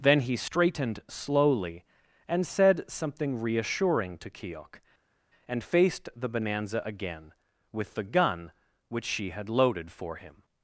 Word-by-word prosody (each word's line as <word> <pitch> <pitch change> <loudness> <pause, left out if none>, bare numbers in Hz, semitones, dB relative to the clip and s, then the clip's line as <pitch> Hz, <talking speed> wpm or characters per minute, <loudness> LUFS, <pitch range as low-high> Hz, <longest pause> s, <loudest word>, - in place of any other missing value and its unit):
Then 140 +1 +8
he 125 0 -1
straightened 140 - +1
slowly 130 -11 +1 0.4
and 175 +1 0
said 195 -2 +5
something 145 -5 -3
reassuring 115 - 0
to - - -12
Keok, - - -12 0.7
and 120 -2 -3
faced 175 +7 +3
the 125 +1 -4
bonanza 110 -1 -2
again 90 -7 -8 0.4
with 110 -1 -6
the 110 - -3
gun 95 - +2 0.4
which 115 -1 -5
she 100 -4 -2
had 105 +4 -9
loaded 110 -9 +2
for - - -9
him. - - -18
115 Hz, 135 wpm, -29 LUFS, 105-145 Hz, 0.7 s, Then